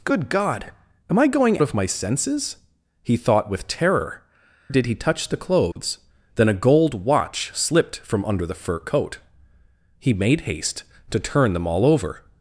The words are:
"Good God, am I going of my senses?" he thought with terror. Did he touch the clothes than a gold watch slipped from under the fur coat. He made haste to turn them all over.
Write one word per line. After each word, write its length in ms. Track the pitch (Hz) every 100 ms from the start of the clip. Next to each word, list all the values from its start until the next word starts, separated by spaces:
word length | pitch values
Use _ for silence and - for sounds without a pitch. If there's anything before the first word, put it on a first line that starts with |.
"Good 260 | - 185 127
God, 420 | 277 196 110 - - _ _ -
am 100 | 185
I 80 | 294
going 320 | 277 240 208
of 120 | 147
my 120 | 107 95
senses?" 680 | - 95 127 - 294 - - _ _ _ _
he 120 | - 117
thought 340 | - 107 104
with 180 | 95 -
terror. 560 | - 170 156 80 - _ _ _ _ -
Did 180 | 131
he 120 | 120 113
touch 320 | - 160 -
the 80 | -
clothes 640 | - 185 90 - - - _ _ _
than 140 | - 110
a 120 | 98
gold 320 | 117 151 160
watch 580 | 107 101 139 - - -
slipped 460 | - - 160 - -
from 240 | - 107
under 200 | 101 98
the 100 | 87
fur 260 | 90 - 82
coat. 380 | - 143 98 - _ _ - _ _ _ _ _
He 140 | 135
made 280 | 98 101 160
haste 420 | - 82 - - - - -
to 100 | 110
turn 320 | - 147 123
them 160 | 85 85
all 160 | 85
over. 400 | 127 156 80 - _ _